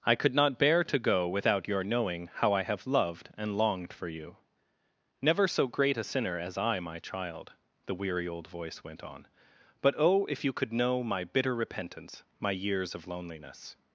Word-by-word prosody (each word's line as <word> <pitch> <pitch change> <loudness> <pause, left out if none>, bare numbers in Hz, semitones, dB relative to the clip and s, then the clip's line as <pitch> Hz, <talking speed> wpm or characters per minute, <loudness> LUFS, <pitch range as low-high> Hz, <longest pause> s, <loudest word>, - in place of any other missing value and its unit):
I 120 - +6
could - - +2
not 145 -2 +4
bear 160 +7 +6
to 145 - +1
go 90 -8 +2
without 95 0 +1
your 100 -2 0
knowing 95 -6 -2
how 105 - +4
I 95 -1 +2
have 105 +4 -4
loved 85 -11 0
and 105 -1 -3
longed 100 -5 0
for 85 - -7
you. 80 -1 -11 0.8
"Never 165 +8 +5
so 160 - +2
great 140 +2 +2
a - - -2
sinner 95 -10 -2
as 90 +2 -7
I, 110 -1 +1
my 85 -1 -8
child," 90 -3 -8 0.4
the 95 - -3
weary 90 -2 -2
old 85 -1 -8
voice 85 -1 -9
went - - -13
on, - - -13 0.5
"but, 140 0 +5
oh, 185 +6 +5
if 145 -1 -5
you 135 - +2
could 130 -3 -3
know 125 +2 +1
my 95 -6 -2
bitter 130 +6 +1
repentance, 115 -6 -7
my 100 - -1
years 95 -1 -2
of 85 +1 -11
loneliness." 85 -4 -11
100 Hz, 195 wpm, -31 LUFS, 90-130 Hz, 0.8 s, I